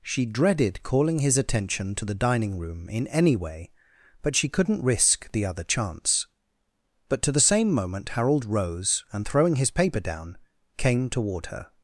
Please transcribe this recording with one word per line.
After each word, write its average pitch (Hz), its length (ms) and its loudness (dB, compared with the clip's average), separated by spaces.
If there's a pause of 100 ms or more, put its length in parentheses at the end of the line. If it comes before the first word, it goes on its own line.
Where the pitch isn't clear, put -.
She - 240 -2
dreaded 123 580 0
calling 156 360 2
his 139 180 2
attention 101 580 -2
to 110 100 -6
the 104 100 -4
dining 110 440 0
room 85 300 -8
in 117 200 -4
any 151 280 4
way, 82 360 -8 (500)
but - 140 0
she 151 120 2
couldn't 190 360 2
risk - 480 2
the 104 140 0
other 87 180 -6
chance. - 640 -2 (840)
But 135 160 0
to 147 80 2
the 143 80 2
same 208 320 4
moment 101 380 -2
Harold 127 360 0
rose 95 680 -2
and, 104 140 -4
throwing 156 300 4
his 131 140 2
paper 175 300 0
down, 82 380 -8 (400)
came 123 320 2
toward 101 360 -4
her. - 240 -12 (140)